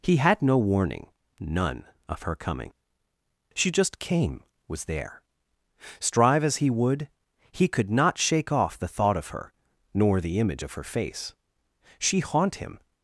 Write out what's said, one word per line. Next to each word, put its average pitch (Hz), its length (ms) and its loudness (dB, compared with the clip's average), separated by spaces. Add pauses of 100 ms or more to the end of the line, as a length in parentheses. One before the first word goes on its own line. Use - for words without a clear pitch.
He 175 140 4
had 170 240 4
no 131 160 4
warning, 98 500 0 (320)
none, 78 460 -2 (240)
of 78 140 -8
her 82 120 -4
coming; - 380 -8 (800)
she - 160 -2
just 185 280 0
came 135 440 -2 (240)
was - 180 -8
there. - 360 -8 (800)
Strive 131 440 4
as 151 140 0
he 143 120 2
would, 127 400 0 (420)
he 180 160 2
could 101 240 -2
not 143 260 2
shake - 340 0
off 117 260 0
the 92 100 -4
thought 104 300 0
of 82 120 -6
her - 240 -12 (400)
nor 98 280 4
the 85 180 -2
image 90 240 0
of 73 120 -10
her 71 100 -10
face. - 500 -6 (640)
She - 220 0
haunt 165 360 -2
him. - 240 -12 (240)